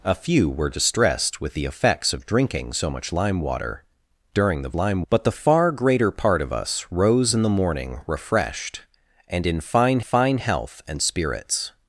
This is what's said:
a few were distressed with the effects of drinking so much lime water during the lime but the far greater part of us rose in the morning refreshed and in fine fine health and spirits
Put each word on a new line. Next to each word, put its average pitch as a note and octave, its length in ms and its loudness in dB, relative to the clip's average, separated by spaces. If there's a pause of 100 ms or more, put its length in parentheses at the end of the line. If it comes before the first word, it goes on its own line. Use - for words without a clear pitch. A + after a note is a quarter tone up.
a F#2+ 120 0
few C3+ 340 2
were C#2+ 200 -2
distressed - 720 0
with D2 120 -6
the D2 120 -4
effects - 460 0
of C#2 140 -8
drinking G2 480 -2
so - 160 -2
much C2+ 240 -6
lime F#2+ 260 0
water B1+ 440 -6 (500)
during F#2+ 300 2
the C2 120 -8
lime F#2+ 340 0
but A2+ 140 2
the - 120 0
far E3 340 4
greater B2+ 400 2
part F#2 300 2
of C2 140 -4
us - 360 -6
rose A2+ 440 2
in A2+ 80 2
the G#2+ 140 2
morning C#2+ 500 -2
refreshed - 800 -4 (440)
and F2 180 -2
in E2 140 2
fine B2 400 2
fine B2+ 380 2
health D2 500 -4
and D2 140 -6
spirits - 720 -4 (180)